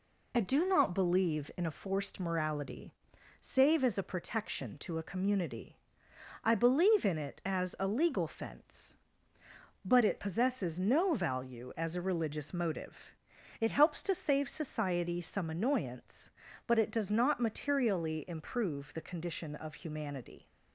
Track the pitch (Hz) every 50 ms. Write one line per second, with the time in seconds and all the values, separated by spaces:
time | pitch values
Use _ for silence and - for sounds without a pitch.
0 | _ _ _ _ _ _ - 240 190 - 254 285 359 381 381 320 262 - 170 190
1 | 185 175 175 190 190 170 151 151 143 - - - 175 165 - - - 190 190 196
2 | 196 - - - 180 170 165 165 156 156 151 147 143 131 - - - - _ _
3 | _ _ - _ - - - _ - - - 262 262 294 320 302 254 240 - -
4 | 180 - - 175 - - - 226 - - - - 135 110 101 151 - - 165 160
5 | 160 - - 185 190 202 208 196 180 139 120 110 87 - - _ _ _ _ _
6 | _ _ - - - - - - - 220 233 190 240 247 262 285 349 415 453 403
7 | - 202 165 156 147 139 - - _ 190 196 185 185 180 - - 196 196 208 247
8 | 330 339 254 208 165 139 - - - 110 - - - - - - - - - _
9 | _ _ _ _ _ _ _ _ - - - - - - _ _ _ 185 240 247
10 | 220 202 - - - 202 165 208 247 262 247 - 196 170 160 170 185 202 254 311
11 | 381 392 311 190 175 139 127 127 131 131 127 117 123 127 - - 165 165 160 180
12 | 175 190 180 165 165 147 147 156 143 - - 175 175 165 151 - - - - -
13 | - - - _ _ _ _ - - - - - 226 220 170 226 294 - - -
14 | - - 370 - - - 277 277 285 - - - 302 - - - 202 185 180 175
15 | 175 170 170 175 170 - - 202 165 160 160 170 202 262 294 214 143 123 123 123
16 | _ - - - - - _ _ - - - - _ - 233 220 214 214 - 226
17 | 208 185 208 220 240 277 302 - 240 220 - - - - 285 277 254 226 196 175
18 | 165 160 156 156 - - 170 160 - - - 247 226 175 147 143 139 - - 151
19 | - - - 170 156 175 - - 165 147 147 - - 156 - - - 156 151 151
20 | 151 143 143 135 - - - 69 - _ _ _ _ _